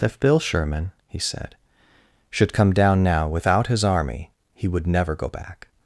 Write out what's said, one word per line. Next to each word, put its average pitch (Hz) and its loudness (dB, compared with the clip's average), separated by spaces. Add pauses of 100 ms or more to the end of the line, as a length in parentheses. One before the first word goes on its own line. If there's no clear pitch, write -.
"If 110 -4
Bill 147 4
Sherman," 80 -2 (160)
he 110 -10
said, - -10 (720)
"should - 0
come 98 4
down 98 4
now 80 2
without 90 0
his 113 -2
army, 80 -2 (220)
he - -6
would 87 -2
never 87 0
go - -6
back." - -14 (180)